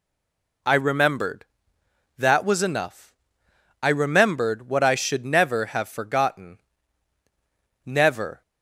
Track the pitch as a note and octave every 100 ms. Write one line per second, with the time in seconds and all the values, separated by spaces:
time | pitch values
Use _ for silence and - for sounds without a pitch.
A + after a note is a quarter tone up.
0 | _ _ _ _ _ _ C3 C#3 C#3 C#3
1 | D3 C3+ G2 - _ _ _ _ _ _
2 | _ - C3 C#3+ F#3+ F#3+ F#3+ B2+ F2 -
3 | _ _ _ _ _ _ _ _ C#3+ D3
4 | C#3+ D#3+ A3 C#3+ A2+ A2 B2 C3+ C3+ C3
5 | - C3+ B2+ D#3+ E3 A#2 A2 A#2+ G#2 -
6 | G#2+ C3+ C3+ - F2+ F#2 _ _ _ _
7 | _ _ _ _ _ _ _ _ - C#3
8 | D3+ A#2+ F#2 - _ _